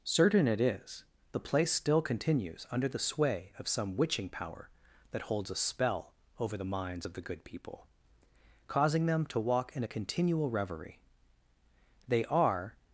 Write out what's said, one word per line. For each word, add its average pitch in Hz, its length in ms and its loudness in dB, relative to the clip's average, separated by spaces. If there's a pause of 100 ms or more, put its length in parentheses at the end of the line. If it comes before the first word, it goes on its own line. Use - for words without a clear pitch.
Certain 185 440 4
it 107 120 2
is, - 440 -2 (300)
the 117 80 -2
place 160 320 2
still 151 280 2
continues 117 680 -2
under 127 160 0
the 123 120 -4
sway 113 600 0
of - 80 -8
some 98 300 -2
witching 113 320 0
power - 400 -10 (420)
that 113 120 -6
holds 104 280 -2
a - 60 -4
spell - 580 -2 (240)
over 107 180 -2
the 95 80 -4
minds 92 400 -4
of 87 120 -10
the 90 60 -8
good 87 220 -10
people, - 440 -14 (800)
causing 156 400 2
them 160 180 2
to - 140 -2
walk 123 360 0
in 127 80 -2
a 113 60 -2
continual 160 600 0
reverie. 92 520 -4 (1040)
They 117 180 4
are 110 500 2 (200)